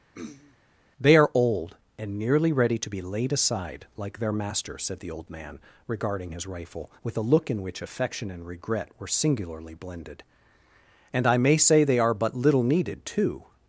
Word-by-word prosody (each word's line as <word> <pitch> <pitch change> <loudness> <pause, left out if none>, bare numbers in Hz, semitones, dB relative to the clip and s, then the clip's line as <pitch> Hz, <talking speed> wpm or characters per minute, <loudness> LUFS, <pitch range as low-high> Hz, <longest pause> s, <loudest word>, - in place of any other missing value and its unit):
"They 150 +3 +8
are 150 -1 +6
old, 120 -3 0 0.2
and 105 -2 -8
nearly 150 +9 +2
ready 120 -4 +1
to 110 - -6
be 100 -2 -8
laid 105 +9 -4
aside, 140 - -1
like 100 0 -10
their 110 -2 -2
master," 105 -1 -4
said - - -5
the 85 - -10
old 80 +1 -12
man, 80 -3 -14 0.3
regarding 100 -6 -5
his 85 +3 -9
rifle, 85 -3 -11
with 115 - -7
a 110 -1 -3
look 155 +2 +3
in 110 -5 -4
which 95 -1 -9
affection 125 -5 -6
and 85 -1 -14
regret 90 +5 -6
were 100 - -13
singularly 85 - -2
blended; 85 -2 -14 0.9
"and 125 0 0
I 120 +1 +5
may 140 +5 +5
say 155 0 +7
they 135 -4 +2
are 115 0 +3
but 115 +3 -3
little 135 0 +3
needed, 150 +9 -1
too. - - -3
110 Hz, 180 wpm, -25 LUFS, 90-130 Hz, 0.9 s, They